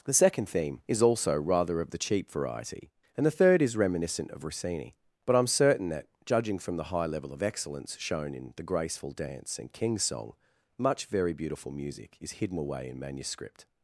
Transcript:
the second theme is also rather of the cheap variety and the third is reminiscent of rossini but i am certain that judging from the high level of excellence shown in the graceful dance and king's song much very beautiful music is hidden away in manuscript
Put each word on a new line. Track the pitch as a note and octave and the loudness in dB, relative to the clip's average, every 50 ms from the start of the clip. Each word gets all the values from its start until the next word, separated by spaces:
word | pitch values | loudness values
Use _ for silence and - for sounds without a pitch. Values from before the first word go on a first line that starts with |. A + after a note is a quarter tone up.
| _ | _
the | - G2+ | 2 6
second | - F#3 F#3+ - - G#2+ - | 8 6 6 6 2 -4 0
theme | - F2+ D#2+ D2 C#2 A#1+ _ | 0 0 0 0 -4 -8 _
is | - B2 G#2+ A#2 | -2 4 6 6
also | A#2 A#2+ - - - D2 | 6 6 4 2 0 0
rather | D2+ D2+ E2+ F#2 F2 F2 E2+ E2+ E2 | 0 2 2 2 2 2 2 0 -2
of | E2 D#2 | -2 -4
the | - E2+ | -4 -6
cheap | - - G#2+ G2 - - | -2 0 0 0 -2 -4
variety | - D#2 C#2 B1+ A#1 A#1 A#1+ - - - - - _ _ _ _ _ | -4 -4 -4 -2 -4 -8 -8 -10 -12 -12 -14 -18 _ _ _ _ _
and | - C#3+ | 2 2
the | D#3 D3+ | 2 6
third | - F#3+ F#3 F#3 F3 | 8 8 8 8 8
is | D3 B2 A#2 | 6 2 4
reminiscent | G#2+ G2+ F#2 F2 E2+ E2+ E2+ - - D#2+ - | 2 2 2 2 0 -2 -2 -2 -6 -6 -8
of | - - D2 | -10 -10 -8
rossini | D#2+ - - - F2+ F2 D#2 B1 A#1+ _ _ _ _ _ _ _ | -8 -8 -6 -6 -6 -6 -6 -8 -10 _ _ _ _ _ _ _
but | - B2 | 4 4
i | B2 | 4
am | B2 | 4
certain | A#2+ - - D3 C#3 C#3 - F#2+ F2 | 4 4 6 6 6 6 4 0 -4
that | D#2+ D2 - _ _ _ _ | -6 -6 -8 _ _ _ _
judging | - B2 A#2 A#2 G#2+ G2 | 0 0 0 2 0 -4
from | F2+ - - F2 | -4 -4 -6 -6
the | E2 D#2 D#2 | -6 -4 -2
high | F#2 E2+ E2 | -2 -2 0
level | D#2+ D2+ D2+ C#2 C#2+ | 0 -2 -6 -6 -8
of | C#2 C#2+ G2 | -6 -2 -2
excellence | G#2 - - - D#2 C#2+ C#2+ - - - | -2 -2 -4 -8 -8 -8 -10 -10 -12 -12
shown | - - - F2+ D#2+ D2+ D2 C#2 | -10 -6 -4 -4 -4 -4 -4 -6
in | B1+ C2 A#1+ - | -8 -10 -12 -12
the | - E2+ | -12 -6
graceful | E2+ F#2 E2 E2 D#2+ - - - C#2+ C#2 | -2 -2 -2 0 -2 -6 -8 -8 -10 -6
dance | - D#2 C#2 C#2 B1+ - - - - | -6 -8 -8 -8 -10 -10 -10 -10 -10
and | - - | -10 -12
king's | - - A2+ A#2 A2+ G2 | -6 -2 0 0 0 0
song | - - - A#1+ A1 G#1+ - _ _ _ _ _ _ _ _ | 0 -2 -2 -4 -8 -10 -14 _ _ _ _ _ _ _ _
much | - B2 C3+ C3+ - - | 0 0 0 0 0 -4
very | - G#2+ G2 F2+ F2 D#2+ | -2 0 2 2 2 0
beautiful | D2 D#2+ D2+ D2 - - C2 | -2 -4 -6 -6 -6 -8 -10
music | C#2 C#2+ C#2+ C#2+ C#2 - - - _ _ | -8 -6 -8 -8 -8 -10 -16 -20 _ _
is | - - - - | -14 -14 -6 -6
hidden | A2 F#2+ F2+ | -4 -4 -2
away | E2 D2+ C#2+ C#2 C2 B1+ | -4 -4 -4 -4 -6 -8
in | B1+ B1 | -8 -10
manuscript | C2 C2+ C#2+ C#2 C2+ C2 - - - - G#1 _ - - _ _ _ | -10 -8 -8 -8 -8 -8 -10 -10 -10 -12 -16 _ -20 -20 _ _ _